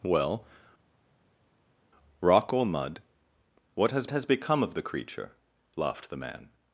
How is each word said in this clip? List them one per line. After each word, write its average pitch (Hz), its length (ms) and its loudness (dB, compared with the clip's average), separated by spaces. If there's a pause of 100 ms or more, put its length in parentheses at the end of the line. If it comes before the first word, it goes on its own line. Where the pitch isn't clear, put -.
Well, 85 440 0 (1700)
rock 92 320 6
or 127 100 2
mud, 78 380 -4 (720)
what 101 160 4
has 131 200 -2
has 143 160 -2
become 139 400 2
of 95 100 -2
the 82 100 -4
creature?' - 500 -8 (420)
laughed - 340 -4
the 71 80 -10
man. 65 340 -12 (220)